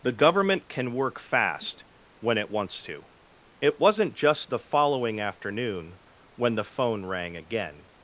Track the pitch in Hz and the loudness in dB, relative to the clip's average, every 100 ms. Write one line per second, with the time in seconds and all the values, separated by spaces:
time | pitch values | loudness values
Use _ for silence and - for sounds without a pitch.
0 | 127 117 151 190 196 190 - - 127 123 | -2 4 4 6 2 0 -2 -6 -4 -2
1 | 131 - - 127 101 73 - - - - | -4 -6 -2 0 2 -2 -10 -12 -20 -20
2 | - - 110 110 104 104 95 - - 73 | -20 -6 0 0 0 -4 -4 -8 -12 -14
3 | - - - - - - 143 - 180 208 | -16 -20 -20 -20 -20 0 0 4 2 4
4 | 185 - 147 151 - 120 - 147 147 135 | -2 2 2 2 -2 -6 0 2 4 2
5 | 120 107 104 - 101 104 123 95 82 90 | -2 -2 -4 -6 -8 -4 -4 -6 -10 -18
6 | - - - - 120 110 104 - 123 107 | -20 -20 -20 -2 0 0 -4 -2 -2 -2
7 | 92 92 87 85 80 113 85 73 - - | -4 -4 -6 -10 -6 -6 -6 -10 -20 -20